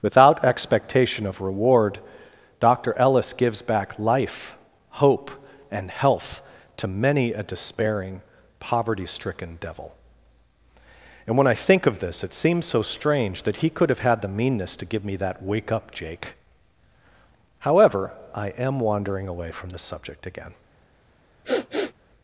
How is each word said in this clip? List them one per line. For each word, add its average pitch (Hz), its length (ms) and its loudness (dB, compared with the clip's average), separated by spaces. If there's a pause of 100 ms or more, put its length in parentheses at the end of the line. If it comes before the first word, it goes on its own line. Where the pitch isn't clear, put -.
Without 135 420 6
expectation 123 800 0
of 95 160 -6
reward, 104 580 2 (600)
Doctor 120 380 2
Ellis 131 360 2
gives 117 280 -2
back 104 380 -2
life, 117 560 -2 (360)
hope - 400 2 (380)
and 101 220 -8
health - 500 0 (360)
to 110 100 -6
many 120 460 0
a 104 100 -6
despairing, 95 800 -6 (380)
poverty 110 460 -4
stricken 85 540 -10
devil; - 340 -14 (1300)
and 113 100 2
when 139 100 6
I 120 60 4
think 185 320 4
of 110 140 2
this, 87 240 -4
it 92 100 -8
seems 170 320 0
so 117 160 0
strange 117 600 -2
that 107 140 -2
he 160 120 0
could - 200 2
have 127 100 0
had 117 240 2
the 101 40 -4
meanness 104 500 -2
to - 80 -10
give 101 200 -6
me 98 120 -4
that 92 260 -6
"Wake 104 280 -4
up 113 200 -4
Jake." - 420 -12 (1300)
However, 143 540 4 (200)
I 104 160 -6
am 123 300 -4
wandering 101 480 -2
away 87 240 -8
from 90 180 -12
the 90 80 -12
subject - 480 -12
again. - 300 -14 (1700)